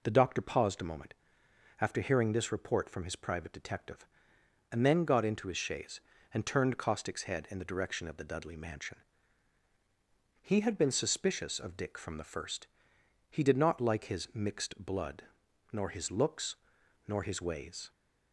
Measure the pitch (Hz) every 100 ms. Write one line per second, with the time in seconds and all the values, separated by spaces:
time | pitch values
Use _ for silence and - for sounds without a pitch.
0 | - 113 127 - - 135 104 - 87 78
1 | 67 - _ _ _ _ _ - 107 120
2 | - 135 110 113 - 104 - 107 - -
3 | 87 - - 87 82 - - 95 - 80
4 | - _ _ _ _ _ _ 117 131 170
5 | 160 127 107 107 95 85 - 76 - -
6 | _ _ _ 110 - 143 131 123 - 104
7 | - - - 85 78 95 90 92 92 -
8 | 85 78 76 80 80 80 82 76 - -
9 | _ _ _ _ _ _ _ _ _ _
10 | _ _ _ _ - 202 220 202 143 -
11 | 107 - - - 80 - 98 87 92 -
12 | - 78 76 - 76 - - _ _ _
13 | _ _ _ - 139 131 160 - 120 110
14 | - 95 - 113 104 - - - 95 95
15 | 76 76 - _ _ _ _ 110 95 -
16 | - 92 147 - - - _ _ _ _
17 | - 104 95 92 85 80 64 - - _
18 | _ _ _